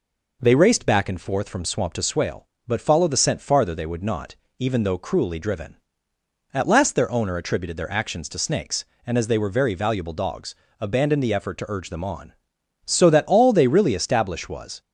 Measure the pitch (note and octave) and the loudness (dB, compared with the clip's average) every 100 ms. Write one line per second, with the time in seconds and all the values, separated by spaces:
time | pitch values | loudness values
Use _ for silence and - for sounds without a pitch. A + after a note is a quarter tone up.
0 | _ _ _ _ A#2+ C3 G3 A#3+ - G#2 | _ _ _ _ 4 6 6 4 2 2
1 | - F2+ - G2 - G2 E2+ - F2+ - | 2 -6 -4 -4 -4 -6 -6 -4 -4 -4
2 | - D3+ G#2 - _ _ - A2+ - D#3 | -4 -2 -2 -6 _ _ -6 -4 2 2
3 | F3 C3+ - A#2+ - C#3 G2 E2 D#2+ E2+ | 2 0 0 -2 2 2 2 -4 -6 -4
4 | G2+ E2 C#2 - _ _ B2+ B2+ G2 F#2 | -4 -6 -8 -20 _ _ -2 0 0 -2
5 | - F#3 G2+ E2 F#2 F2+ D2 - _ _ | -2 -2 -2 -4 -6 -6 -10 -18 _ _
6 | _ _ _ _ _ C3+ C#3 A#3 D4 - | _ _ _ _ _ -4 2 4 4 0
7 | B2+ A#2+ G2+ F2 - G2+ E2+ E2 D#2+ G2+ | 0 -2 -2 -4 -4 -4 -4 -8 -6 -6
8 | - F2 D#2+ - - C3+ D2+ - - _ | -6 -10 -10 -8 -6 -6 -6 -10 -10 _
9 | - A#2+ A2 A2 G#2 G2+ C3+ F2 G#2+ G#2+ | -4 -2 0 0 0 0 0 0 -2 -2
10 | E2+ D#2+ F#2+ - - - _ _ G#2+ B2 | -4 -4 -6 -6 -14 -18 _ _ -4 -2
11 | D3 D3 B2 G2+ - F2 - G2 F2 E2 | 0 0 0 -2 -4 -10 -8 -8 -8 -8
12 | F#2+ D#2+ D2 _ _ _ _ _ - - | -8 -10 -16 _ _ _ _ _ -6 4
13 | F3 D3+ - G3 B3+ G3 B2+ E3 F#3+ F2+ | 6 6 4 4 6 6 4 4 2 0
14 | - A#2 G2 D#2+ - D2 A1+ - _ | 0 0 0 -6 -8 -12 -12 -18 _